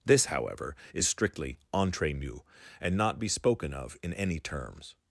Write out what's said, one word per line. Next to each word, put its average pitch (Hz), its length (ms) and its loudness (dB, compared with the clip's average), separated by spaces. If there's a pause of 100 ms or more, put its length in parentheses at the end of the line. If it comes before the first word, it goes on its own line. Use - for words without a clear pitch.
This, 135 200 8
however, - 500 -4 (180)
is 92 140 2
strictly 73 500 0 (160)
entre 92 400 2
nous, 67 280 -6 (380)
and 90 180 2
not 107 220 2
be 110 80 -2
spoken 101 460 2
of 64 280 -10
in 85 120 -4
any 92 260 -2
terms." 53 560 -8 (140)